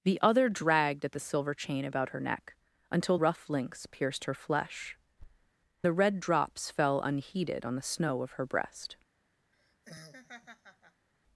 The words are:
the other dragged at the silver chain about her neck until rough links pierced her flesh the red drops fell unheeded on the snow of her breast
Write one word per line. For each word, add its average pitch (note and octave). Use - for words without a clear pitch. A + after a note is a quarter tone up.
the F#3+
other A#3
dragged D#3
at C#3
the D3
silver C#3+
chain C#3
about C#3
her C#3
neck -
until F3
rough E3
links C#3
pierced -
her C3+
flesh -
the F3
red G3
drops -
fell C#3
unheeded C#3+
on B2
the C3+
snow C3+
of C3
her C3
breast -